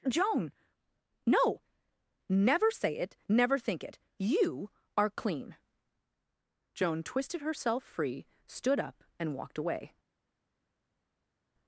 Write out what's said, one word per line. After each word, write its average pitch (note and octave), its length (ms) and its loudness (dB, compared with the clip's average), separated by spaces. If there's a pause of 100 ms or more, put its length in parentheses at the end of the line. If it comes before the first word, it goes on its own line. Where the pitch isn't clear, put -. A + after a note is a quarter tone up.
"Joan! C#4 460 0 (720)
No! D#4 360 4 (640)
Never B3+ 440 4
say D#3+ 260 -4
it, F3 180 -6 (120)
never B3 300 4
think G3+ 260 -4
it. - 160 -14 (180)
You G3 540 0 (260)
are G#3 120 2
clean." - 480 -6 (1160)
Joan D#3+ 300 0
twisted - 380 -4
herself C4+ 420 -2
free, C#3+ 420 -6 (200)
stood - 340 0
up, - 240 -8 (140)
and D#3+ 160 -2
walked - 240 -8
away. D3+ 360 -4 (1700)